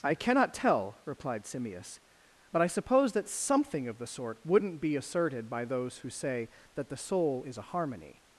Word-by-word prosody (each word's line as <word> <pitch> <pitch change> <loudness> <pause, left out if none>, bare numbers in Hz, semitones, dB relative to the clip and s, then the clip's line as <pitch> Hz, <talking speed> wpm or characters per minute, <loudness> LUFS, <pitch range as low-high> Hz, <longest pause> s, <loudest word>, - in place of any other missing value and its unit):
I 140 +3 +3
cannot 250 +7 +4
tell, - - +2
replied 125 -8 -5
Simmias; 105 -5 -8 0.5
but 165 - +4
I 170 - +7
suppose 250 +7 +4
that 210 -2 0
something 275 - +2
of 115 -3 -7
the 120 - -8
sort 120 -2 -7
wouldn't 190 -2 +4
be 155 -2 +1
asserted 135 -5 -1
by 120 0 -3
those 125 0 -3
who 130 - -10
say 120 -6 -3 0.3
that 145 0 -5
the 140 - -8
soul 145 - 0
is 130 -4 -11
a 105 - -9
harmony. 125 - -6
140 Hz, 185 wpm, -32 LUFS, 120-175 Hz, 0.5 s, I